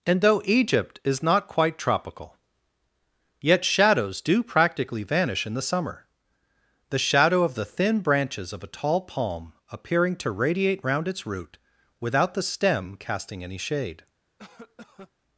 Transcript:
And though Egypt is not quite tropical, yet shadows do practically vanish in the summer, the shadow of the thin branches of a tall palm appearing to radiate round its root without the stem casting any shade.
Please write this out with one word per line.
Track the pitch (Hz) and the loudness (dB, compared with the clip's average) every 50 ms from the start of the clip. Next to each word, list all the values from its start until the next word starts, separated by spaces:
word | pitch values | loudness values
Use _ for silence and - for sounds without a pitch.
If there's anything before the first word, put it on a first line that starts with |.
| _ | _
And | 175 180 185 | 2 2 4
though | 180 214 220 196 - | 4 4 4 4 2
Egypt | 185 214 254 247 - - 117 92 - _ - _ | 2 2 2 4 4 2 0 0 -2 _ -4 _
is | 139 135 131 | -2 -2 0
not | - 165 175 202 - | 2 2 2 2 2
quite | - - - 160 165 156 | -2 0 0 0 0 0
tropical, | - - 131 110 92 - 85 - - 80 78 _ _ _ _ _ _ _ _ _ _ _ _ _ _ _ _ _ _ _ _ _ _ | -2 0 0 0 0 -2 -8 -14 -14 -18 -18 _ _ _ _ _ _ _ _ _ _ _ _ _ _ _ _ _ _ _ _ _ _
yet | - 147 180 180 185 | 2 4 4 4 4
shadows | - - - 196 214 208 139 104 98 95 - | -2 2 4 4 4 4 2 0 -2 -6 -6
do | _ - 175 240 | _ 0 2 2
practically | 233 - - 160 165 170 - - 127 - 123 110 101 | 0 0 2 2 2 2 2 -4 -6 -4 -4 -6 -4
vanish | 95 143 175 185 131 95 - - | -2 0 0 0 0 -2 -4 -4
in | 107 110 | -4 -4
the | 131 | -4
summer, | - - - 180 165 107 - - _ _ _ _ _ _ _ _ _ _ _ _ _ _ _ _ _ _ | -2 -2 -2 -2 -2 -4 -8 -12 _ _ _ _ _ _ _ _ _ _ _ _ _ _ _ _ _ _
the | 139 135 | -4 -2
shadow | - - - 143 147 170 180 180 175 | 0 2 4 4 6 6 4 2 2
of | 156 127 | 0 0
the | 117 101 | -4 -8
thin | - - - 185 214 220 214 | -6 -2 0 0 2 2 0
branches | 180 151 143 143 139 139 - - 92 87 | 2 2 2 2 2 -2 -6 -8 -8 -8
of | 104 87 101 | -8 -10 -10
a | - - | -14 -10
tall | - - 147 160 185 | -6 -2 0 0 -2
palm | 185 - - 139 123 101 87 82 82 80 _ _ _ _ | -2 -4 -6 -4 -4 -2 -4 -6 -10 -14 _ _ _ _
appearing | - - _ - 170 170 175 180 180 | -16 -16 _ -2 0 2 2 0 -2
to | - - 135 | -4 -4 -4
radiate | 101 95 120 151 175 190 196 190 190 185 - | -2 0 0 0 0 0 0 0 -2 -2 -2
round | 131 135 151 160 | -2 -2 0 -2
its | 185 190 - - | -4 -6 -6 -6
root | 110 101 92 85 _ - _ _ _ _ _ _ _ _ _ | -6 -6 -6 -6 _ -16 _ _ _ _ _ _ _ _ _
without | 117 120 117 139 165 185 - | -4 0 2 2 2 2 0
the | 202 | -6
stem | 185 - - - 202 196 151 104 90 90 98 | -6 -6 -4 0 2 2 2 0 -2 -6 -12
casting | - - - 107 95 - - 110 92 90 | -12 -6 -6 -6 -6 -6 -10 -10 -10 -10
any | 90 95 | -10 -10
shade. | 92 - - 151 143 127 90 80 - _ _ _ _ _ _ _ _ 208 - - - 233 _ _ - 220 _ _ - 196 _ _ _ _ _ _ | -10 -6 -6 -4 -4 -4 -6 -8 -12 _ _ _ _ _ _ _ _ -20 -20 -20 -20 -20 _ _ -20 -20 _ _ -20 -20 _ _ _ _ _ _